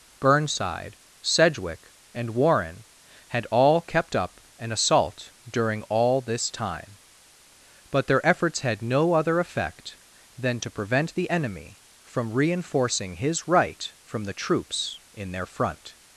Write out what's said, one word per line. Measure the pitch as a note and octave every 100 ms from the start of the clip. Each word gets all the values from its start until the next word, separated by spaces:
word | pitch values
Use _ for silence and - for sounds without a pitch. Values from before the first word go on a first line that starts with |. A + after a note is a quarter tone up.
| - -
Burnside, | C3+ C#3+ D3+ - F#2+ E2 F#2 - - -
Sedgwick, | - - E3 A2+ F2+ D#2 - - -
and | B2 A#2
Warren | A2 D3+ C3+ E2 F#2+ - - - - -
had | A#2+ A2+
all | A2+ C#3 E3
kept | - D#3+ -
up | A#2+ F2+ - - -
an | A#2
assault | A2 - D3+ E2 - - - A#2
during | A#2+ A2+ G#2+
all | - G#2+ A#2+ C3
this | A#2+ A#2 -
time; | - G#2+ D#2+ D2 G2+ - - - - - - - - -
but | C#3 -
their | C3+
efforts | D#3 F3+ E3+ -
had | B2+ G#2+
no | A#2 C3 E3
other | D#3+ D#3 E3
effect | F3 - D#2+ - - - - - - -
than | B2+ A#2+
to | A#2
prevent | - G2+ B2+ D#3+
the | - F3+
enemy | F3 C3 F2+ E2+ - - -
from | - - A2+
reinforcing | A#2 D#3 F3+ E3 C#3+ B2 - F#2 F2
his | C3+ E3 -
right | F3 G2 - - -
from | - A#2
the | G2+
troops | - - D3+ - - - - -
in | - F#2+
their | F#2 F#2
front. | - A2 D#2 - - -